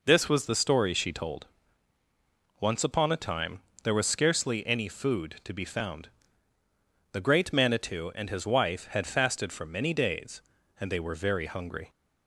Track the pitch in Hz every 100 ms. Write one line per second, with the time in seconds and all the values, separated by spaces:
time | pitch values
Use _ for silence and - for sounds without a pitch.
0 | - 165 - 147 - 113 - 131 98 85
1 | 90 80 82 71 - _ _ _ _ _
2 | _ _ _ _ _ _ 104 113 147 -
3 | 156 160 - 82 82 90 _ - 117 107
4 | - - 156 160 - 113 - 120 101 -
5 | 139 110 80 - - 92 92 117 107 78
6 | 82 _ _ _ _ _ _ _ _ _
7 | _ 104 101 156 180 143 127 117 - 87
8 | 82 - 104 95 104 127 98 92 - 104
9 | 92 147 131 - 95 - 80 87 151 151
10 | 113 80 - - _ _ _ _ 98 90
11 | 82 80 98 95 78 95 87 - 87 _
12 | _ _